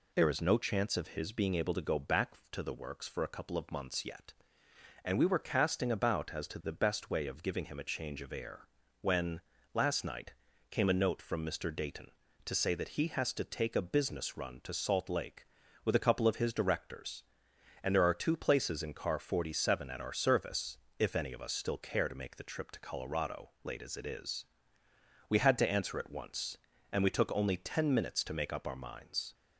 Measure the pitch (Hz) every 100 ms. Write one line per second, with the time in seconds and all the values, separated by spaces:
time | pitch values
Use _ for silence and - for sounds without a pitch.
0 | _ - 165 71 82 120 - 101 101 -
1 | 85 - 85 113 98 87 80 87 78 78
2 | 71 85 120 - _ - 76 65 65 71
3 | - - 78 - - 85 82 73 65 -
4 | - 50 - - _ _ _ - - -
5 | - 98 175 180 - 131 151 - 123 107
6 | 120 90 - 78 78 - 82 80 90 -
7 | - 85 71 69 92 90 78 71 - -
8 | 80 71 69 69 60 50 - _ _ _
9 | 98 90 85 82 _ _ _ 110 139 -
10 | 87 60 - - _ _ _ - 98 92
11 | 95 82 - 82 78 - 85 78 73 -
12 | - _ _ _ - 95 98 85 82 -
13 | 147 - 131 - 98 - 113 107 90 147
14 | 139 67 - - 67 62 - - - 95
15 | - 87 65 - - _ _ - - 107
16 | - - 110 - 117 113 92 85 _ -
17 | - - _ _ _ _ - - 98 98
18 | 87 87 - 165 - 143 - 78 78 73
19 | 85 76 - 92 80 78 - 98 67 64
20 | 64 - - 123 - - - - _ _
21 | 107 87 71 60 58 - - 76 - 110
22 | 80 67 64 - - - - - - 67
23 | 64 78 78 - 53 _ - 60 60 69
24 | 67 62 - - - _ _ _ _ _
25 | _ _ _ 107 131 131 101 101 - 73
26 | - 71 53 - - - _ _ _ 101
27 | 95 - 113 101 104 95 - - 156 127
28 | 78 - - 80 73 73 73 65 62 55
29 | - - - _ _